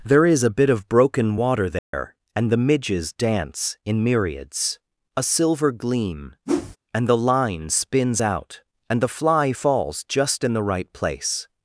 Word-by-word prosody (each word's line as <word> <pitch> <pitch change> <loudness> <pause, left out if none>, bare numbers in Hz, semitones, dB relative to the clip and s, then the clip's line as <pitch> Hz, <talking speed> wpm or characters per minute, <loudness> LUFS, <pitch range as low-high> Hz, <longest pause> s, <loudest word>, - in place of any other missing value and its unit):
There 145 +4 +6
is 165 -5 +5
a 120 - +5
bit 135 +5 +3
of 105 -6 -2
broken 120 -3 +3
water 115 -4 +1
there, 90 +1 -7 0.2
and 110 +2 -1
the 115 - +4
midges 120 - 0
dance 110 - -2
in 110 +1 -1
myriads; 105 - -1 0.4
a 130 - +1
silver 155 0 +3
gleam, 105 - -5 0.6
and 115 +3 0
the 120 -1 +4
line 115 -10 0
spins 125 +5 +2
out, 105 -4 -3 0.3
and 115 +1 0
the 130 - 0
fly 155 -3 +2
falls 135 0 -1
just 140 +1 0
in 125 - +1
the 110 -2 -1
right 95 -2 -3
place. - - -3
120 Hz, 160 wpm, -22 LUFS, 105-135 Hz, 0.6 s, There